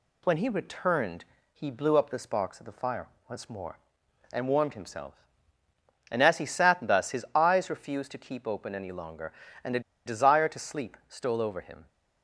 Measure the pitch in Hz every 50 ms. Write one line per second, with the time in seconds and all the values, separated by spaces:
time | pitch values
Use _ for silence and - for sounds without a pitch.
0 | _ _ _ _ _ 185 170 151 208 262 208 180 - - - - - 185 175 151
1 | 113 92 85 85 - _ _ _ _ _ _ _ 156 143 123 113 143 156 151 147
2 | - - - 123 - _ - 107 95 92 - - - - - - - 127 120 101
3 | 82 - _ _ _ - 120 - - - 117 101 90 78 - _ _ _ _ _
4 | _ _ _ _ _ _ - 120 127 131 139 147 151 143 - 110 85 - - 80
5 | 71 69 _ _ _ _ _ _ _ _ _ _ _ _ _ _ _ _ _ _
6 | _ _ - 120 139 160 160 - 156 127 - - 117 120 120 - 120 107 104 95
7 | - - - 123 - - _ 156 160 175 185 190 170 - 156 - - - 139 139
8 | 135 - - 135 - - 131 123 _ 113 104 95 - 107 98 98 98 90 90 90
9 | 85 80 82 78 80 80 - - - - - - - 131 123 123 123 _ _ _
10 | _ 120 117 107 131 135 143 156 156 156 - - - - - 151 127 95 - -
11 | _ _ - - - 127 117 113 113 107 95 90 - - - 78 78 _ _ _
12 | _ _ _ _